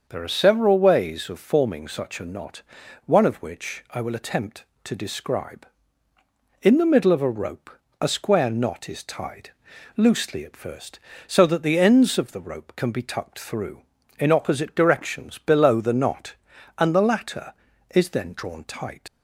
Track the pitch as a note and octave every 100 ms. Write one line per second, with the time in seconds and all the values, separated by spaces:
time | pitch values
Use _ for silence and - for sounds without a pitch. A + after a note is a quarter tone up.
0 | _ F2 E2+ - F#3 A3 A3 G3 F#3+ D#3
1 | E2+ D#2+ - F2 - D#3 B2 D2+ D#2 -
2 | - - E2+ F#2+ D2+ - _ - - -
3 | - F3 F3 - D#2+ F2 - - _ B2
4 | A#2 A#2 - D#3+ G#2+ - _ _ - A2
5 | G#2 - - A2+ - - _ _ _ _
6 | _ _ _ _ _ _ F#3 C#4+ E4+ C#4
7 | F#3+ D#3+ C3+ A2 F#2+ E2+ - - _ _
8 | D3+ - - G3 B2 A2+ A#2+ E2+ - -
9 | - - - - - _ _ - - -
10 | A3+ - - E2 D#2+ - F2 C#2 - -
11 | _ - - - E3+ E3 D3+ D#3+ F#3 B3+
12 | B3+ - C3 G2 E2+ D#2+ - - B2+ A#2+
13 | B2 - - - - A2+ F2+ D2 _ _
14 | _ - D3 D#3 - C#3 D3+ - E3 C#3+
15 | - - - - - D3+ D3 A#2 A#2 A#2+
16 | C3 - - - _ - - - E3 E3+
17 | A3 G#3+ - - - _ _ _ _ F#3
18 | F3 A#2+ F2 - F#2+ D#2+ D#2 - B2+ -
19 | - _